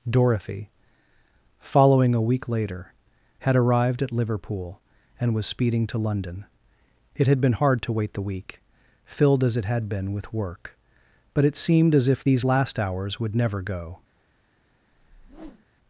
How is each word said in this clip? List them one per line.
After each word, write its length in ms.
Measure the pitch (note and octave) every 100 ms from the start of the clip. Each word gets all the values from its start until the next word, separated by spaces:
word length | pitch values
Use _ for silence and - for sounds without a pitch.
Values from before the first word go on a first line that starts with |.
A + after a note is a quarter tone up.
| B2
Dorothy, 600 | B2 B2 G#2+ - G2+ G#2+ _ _ _ _ _ _ _ _ _
following 560 | - C#3+ C#3 C3+ B2
a 60 | A#2+
week 280 | A2+ B2+ -
later, 380 | A2+ G#2 F2+ - _ _ _ _ _
had 140 | C#3
arrived 460 | B2+ A#2+ A#2+ B2 B2
at 100 | C3
Liverpool 680 | A#2 A2+ G#2+ - G2+ F2 - _ _ _ _
and 160 | A#2+
was 100 | A2
speeding 400 | G#2 - A#2+ A#2 A2+
to 120 | A#2
London. 460 | G#2+ G#2 F2+ F2+ - _ _ _ _ _ _
It 120 | - C3
had 120 | C#3
been 140 | B2+
hard 320 | A2 C#3+ B2+
to 100 | -
wait 220 | A2+ G#2+
the 80 | -
week, 380 | G2+ F#2+ - - _ _ _ _
filled 380 | _ - C#3+ C#3
as 140 | B2+ A#2
it 80 |
had 240 | G2 A#2+ G#2
been 240 | G#2 F#2+
with 200 | G2+ -
work, 440 | A2 F#2+ E2+ - _ _ _ _ _ _
but 100 | -
it 120 | C#3+ -
seemed 400 | - E3 E3 D3
as 100 | B2
if 180 | C3
these 240 | C#3+ C3
last 360 | B2+ C3 C3+ -
hours 420 | G2 F#2 G2 -
would 140 | A2
never 260 | A2+ A#2 G2+
go. 380 | F#2+ F2+ E2+ F#2 _ _ _ _ _ _ _ _ _ _ _ - - D4 D#4 A#3 _ _